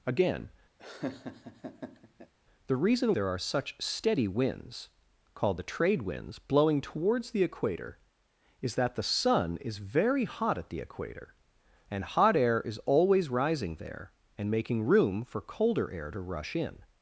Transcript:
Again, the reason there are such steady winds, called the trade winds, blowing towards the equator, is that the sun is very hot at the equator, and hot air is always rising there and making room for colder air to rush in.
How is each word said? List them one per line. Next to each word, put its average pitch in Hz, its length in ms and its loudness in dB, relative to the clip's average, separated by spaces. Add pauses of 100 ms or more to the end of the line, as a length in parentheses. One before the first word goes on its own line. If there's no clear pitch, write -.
Again, 127 440 0 (2250)
the 135 100 0
reason 220 380 2
there 104 180 2
are 92 100 0
such - 400 -4
steady 175 480 0
winds, 107 640 -2 (460)
called 95 240 0
the 90 60 -8
trade 170 400 0
winds, 65 360 -8
blowing 147 420 4
towards 208 500 -2
the 202 120 0
equator, 92 560 -4 (640)
is 123 140 -4
that 123 200 0
the 107 80 -2
sun 104 560 2
is 107 180 -6
very 180 480 0
hot 190 340 -2
at - 100 -10
the 76 120 -6
equator, - 540 -10 (560)
and 98 140 -2
hot 196 300 4
air 120 260 4
is 113 180 -6
always 175 500 4
rising 123 460 0
there - 380 -12 (240)
and 101 120 -2
making 113 340 2
room 117 400 4
for 107 180 -8
colder 208 500 0
air 76 180 -8
to 104 100 -8
rush 90 360 -6
in. 127 280 -6 (200)